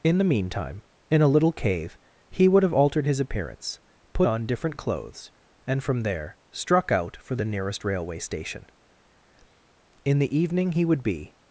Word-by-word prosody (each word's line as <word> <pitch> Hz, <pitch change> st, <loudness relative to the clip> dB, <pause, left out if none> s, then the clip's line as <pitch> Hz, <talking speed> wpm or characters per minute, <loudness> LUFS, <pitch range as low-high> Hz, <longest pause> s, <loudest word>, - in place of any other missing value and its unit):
In 165 Hz, +2 st, +4 dB
the 195 Hz, -, +4 dB
meantime, 100 Hz, -, -1 dB, 0.3 s
in 155 Hz, -1 st, +6 dB
a 150 Hz, -, +7 dB
little 150 Hz, +4 st, +5 dB
cave, 90 Hz, -, -3 dB, 0.3 s
he 185 Hz, 0 st, +5 dB
would 195 Hz, +1 st, +7 dB
have 185 Hz, -, +3 dB
altered 145 Hz, +2 st, +3 dB
his 145 Hz, -2 st, +1 dB
appearance, 105 Hz, -, -5 dB, 0.3 s
put -, -, +3 dB
on 110 Hz, 0 st, 0 dB
different 145 Hz, +5 st, -3 dB
clothes, -, -, -7 dB, 0.3 s
and 135 Hz, +1 st, -1 dB
from 135 Hz, -4 st, -1 dB
there 95 Hz, -9 st, -4 dB
struck 180 Hz, 0 st, +1 dB
out 85 Hz, -1 st, 0 dB
for 130 Hz, -, -7 dB
the 105 Hz, -, -2 dB
nearest 100 Hz, -2 st, -4 dB
railway 90 Hz, -5 st, -4 dB
station. -, -, -7 dB, 1.4 s
In 140 Hz, 0 st, +3 dB
the 140 Hz, 0 st, +1 dB
evening 175 Hz, +2 st, +1 dB
he 170 Hz, +1 st, +2 dB
would 160 Hz, -5 st, +2 dB
be 90 Hz, -9 st, -5 dB
135 Hz, 170 wpm, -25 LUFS, 100-160 Hz, 1.4 s, a